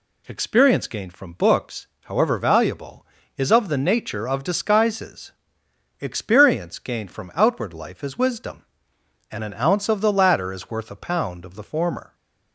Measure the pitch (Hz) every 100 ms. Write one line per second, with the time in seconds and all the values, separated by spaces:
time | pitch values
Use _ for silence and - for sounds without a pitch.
0 | _ _ - 107 - 214 269 156 - 107
1 | 92 - 90 85 202 104 - - - _
2 | - 101 156 110 117 202 202 92 85 -
3 | _ _ _ - 135 226 202 139 147 233
4 | 233 104 117 135 139 170 - 214 226 -
5 | - - - _ _ _ _ _ _ _
6 | 131 - - 220 262 123 85 - - 117
7 | 98 - 90 156 185 - 101 82 78 90
8 | 143 135 254 233 - 69 _ _ _ _
9 | _ _ _ 107 107 98 135 202 - 208
10 | 214 196 190 139 92 95 - 113 110 104
11 | - 175 104 87 87 95 101 151 175 143
12 | - _ _ _ _